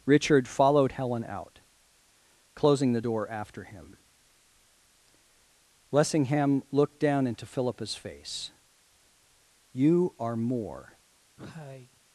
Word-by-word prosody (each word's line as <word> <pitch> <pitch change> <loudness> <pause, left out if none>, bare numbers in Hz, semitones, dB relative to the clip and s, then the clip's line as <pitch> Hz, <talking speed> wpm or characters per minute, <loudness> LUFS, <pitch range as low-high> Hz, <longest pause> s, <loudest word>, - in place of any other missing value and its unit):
Richard 140 -2 +5
followed 140 +1 +4
Helen 120 -3 -4
out, - - -13 1.0
closing 140 -4 +3
the 115 - -1
door 110 -3 -4
after 105 -2 -11
him. - - -21 1.9
Lessingham 145 -2 +2
looked 145 +1 +1
down 140 -3 +2
into 115 0 -8
Philippa's 115 -2 -5
face. 70 +1 -10 1.2
"You 165 +7 +3
are 115 0 -5
more 115 -3 -6
130 Hz, 90 wpm, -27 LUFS, 115-145 Hz, 1.9 s, Richard